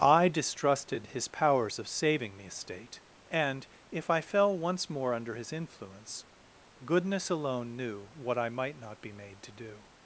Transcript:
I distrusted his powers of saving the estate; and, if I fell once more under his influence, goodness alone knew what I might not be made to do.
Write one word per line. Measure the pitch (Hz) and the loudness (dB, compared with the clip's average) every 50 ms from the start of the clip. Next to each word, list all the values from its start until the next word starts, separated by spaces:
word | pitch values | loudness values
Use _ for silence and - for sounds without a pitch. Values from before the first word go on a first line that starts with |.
I | 143 139 151 165 175 180 | 10 10 10 10 8 6
distrusted | 151 160 135 - - - - 143 139 - - - 139 113 101 | 4 2 -2 -2 -4 2 4 4 4 4 0 -6 -6 -6 -6
his | - - 127 - | -6 -6 -6 -6
powers | - - - 156 151 139 127 113 104 - | -4 -2 2 4 4 6 4 2 0 -2
of | - 104 | -6 -8
saving | - - - 165 151 156 143 123 104 98 | -6 -4 0 2 2 2 2 -2 -6 -10
the | 98 98 | -14 -16
estate; | 92 - - - - 92 92 113 123 - - - - - - - | -14 -14 -14 -12 -10 -12 -12 -12 -16 -18 -20 -20 -20 -20 -20 -10
and, | - - 165 151 139 135 135 - - - - - - | -4 0 0 0 0 -2 -4 -10 -14 -20 -20 -16 -8
if | - 170 - - | -8 -6 0 0
I | 170 160 | 0 0
fell | 151 - - 202 202 202 196 | 0 2 4 4 4 4 4
once | 175 160 175 185 180 - - | 0 -2 -2 -2 -2 -4 -6
more | 156 139 131 127 120 | -4 -2 0 0 0
under | 117 117 117 113 | -2 -2 -6 -6
his | 117 117 - 156 | -6 -6 -8 -6
influence, | 160 165 - - - 110 95 95 98 110 - - - - - - - - - - - - - - - 135 | -8 -8 -10 -10 -14 -14 -14 -14 -18 -14 -14 -14 -14 -14 -16 -20 -20 -20 -20 -20 -20 -20 -20 -20 -16 -2
goodness | 139 165 180 175 190 196 190 - - | 2 2 2 2 2 -2 -2 0 -2
alone | 180 156 147 139 127 123 120 120 117 | -2 0 0 -2 -2 -2 -4 -6 -6
knew | 123 127 117 104 101 101 104 - | -6 -6 -6 -6 -8 -10 -14 -16
what | 160 131 123 120 | -8 -2 -2 0
I | 120 117 117 | 0 0 -2
might | 117 127 131 139 151 139 | -2 -4 -4 -4 -6 -10
not | 117 107 107 - | -14 -14 -14 -12
be | - 110 | -14 -14
made | 104 101 101 101 98 98 - | -14 -14 -16 -16 -16 -18 -18
to | - | -18
do. | 104 107 117 110 104 104 - - - - - | -16 -14 -14 -14 -14 -16 -20 -20 -20 -20 -20